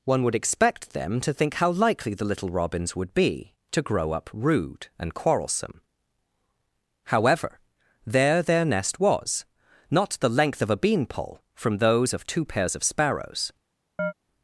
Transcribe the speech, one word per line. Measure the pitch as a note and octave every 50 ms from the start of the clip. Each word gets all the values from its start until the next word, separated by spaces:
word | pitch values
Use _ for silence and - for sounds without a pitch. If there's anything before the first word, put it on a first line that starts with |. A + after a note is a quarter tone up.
| _
One | C3 C3 C3 B2
would | A#2+ G#2+
expect | A2+ - - - _ A3 A#3 - - - - -
them | - C2+ E2 A2 B2+
to | - D#3+ C#3
think | - D3+ D3+ -
how | - E3+ F3
likely | F3 F3+ A3 A#3 F#3+ - - A2 G2+
the | - A2
little | G#2 G2+ - - F2+
Robins | F2 F2+ F2 E2 - E2+ F2 E2+ -
would | F2+ F#2 F2+ _
be | F3+ F#3+ B2+ D#2+ B1+ - - _ _ _ _
to | - E3
grow | C#3+ - A2 F#2 D#2+ D#2
up | D#2+ D#2+ _ - -
rude | G#2+ A#2 D#3 E3 A2+ D#2+ C2 C#2 - - - _
and | - F2 E2 -
quarrelsome. | - - E3 D3+ G#2+ D#2 - - - - - - - _ _ _ _ _ _ _ _ _ _ _ _ _ _ _ _ _ _ _ _ _ _ _ _ _
However, | - B2 A2 G#2+ B2+ D#3+ - - - - _ _ _ _ _ _ _ _ _ _
there | A2 G#2+ C3 C3+ C#3+ D#3 F3
their | D#3+ - E3+ E3+ E3
nest | D#3 A2 F#2+ - - - -
was, | F#3 G3+ C3+ - - - - - - _ _ _ _ _ _ _ _ _
not | C#3 F3 G3+ - - -
the | - B2
length | A2+ C#3 D3+ D3 C3 -
of | A2+ G2+
a | G#2+
beanpole | G2+ - G#3 A3 F3+ A#2+ - - - - F#2+ F2+ - _ _ _
from | - - A#2+ G#2+ G2
those | A#2 A2 A2+ A#2 B2+ B2+
of | - - -
two | - - F3 D3+
pairs | - - G#2+ F#2 E2+ -
of | E2+
Sparrows. | - - - - D3+ C#3+ A2 C#2 - - - - - - _ _ _ _ _ _ _ _ _ - - - - _ _ _ _ _